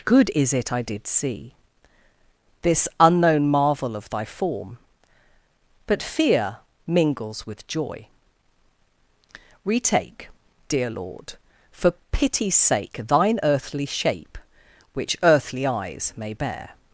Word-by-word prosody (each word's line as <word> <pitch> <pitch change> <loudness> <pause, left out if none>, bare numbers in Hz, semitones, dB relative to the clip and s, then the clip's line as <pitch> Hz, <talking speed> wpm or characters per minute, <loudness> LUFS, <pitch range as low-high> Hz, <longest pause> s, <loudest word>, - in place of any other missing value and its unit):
Good 255 +3 +5
is 140 -3 +2
it 125 -2 -2
I 125 0 -1
did 110 -2 -9
see - - -2 1.1
This 170 -2 +3
unknown 165 -3 +6
marvel 140 -5 +1
of 105 - -14
Thy 110 -1 -4
Form! 145 - -6 1.1
But - - 0
fear 320 -1 +1 0.3
Mingles 130 - -1
with 105 -1 -14
joy! 155 -3 -6 1.6
Retake, 230 +5 0 0.4
Dear 125 -5 0
Lord! 110 - -11 0.4
for 175 - +2 0.2
pity's 235 - +1
sake - - +3
Thine 205 - +3
earthly 140 -1 0
shape, - - -3 0.6
which - - -3
earthly 140 -5 +4
eyes 130 - -3
may 110 -1 -9
bear! 110 - -7
145 Hz, 110 wpm, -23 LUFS, 120-170 Hz, 1.6 s, unknown